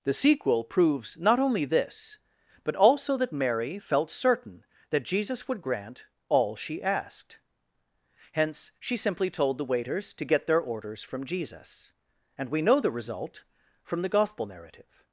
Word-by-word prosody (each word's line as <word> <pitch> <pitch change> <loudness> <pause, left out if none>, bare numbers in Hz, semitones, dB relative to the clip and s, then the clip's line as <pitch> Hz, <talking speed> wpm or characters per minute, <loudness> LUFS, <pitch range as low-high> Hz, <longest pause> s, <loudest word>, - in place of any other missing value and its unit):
The 135 - 0
sequel 280 - +6
proves 145 - +1
not 220 +8 +4
only 260 - +1
this, 425 - 0 0.5
but - - -3
also 275 +7 +6
that 255 - -2
Mary 130 - -2
felt 150 -4 0
certain 145 - +1 0.3
that 150 -3 +1
Jesus 210 - -1
would 255 -7 -4
grant 125 -4 -6 0.2
all - - +3
she - - -5
asked. - - -3 0.9
Hence 155 -1 0
she 245 - -2
simply 195 -4 +1
told 135 -6 0
the 145 - -4
waiters 130 +9 -2
to - - -5
get - - +1
their 160 0 +4
orders 110 -4 -6
from 130 +1 -8
Jesus, 170 +1 -4 0.4
and 135 -2 -6
we 155 +1 -1
know 245 - +5
the - - 0
result 120 -1 -5 0.4
from 170 0 -4
the 190 - -2
Gospel 210 - +1
narrative. 85 -5 -19
160 Hz, 160 wpm, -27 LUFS, 125-215 Hz, 0.9 s, sequel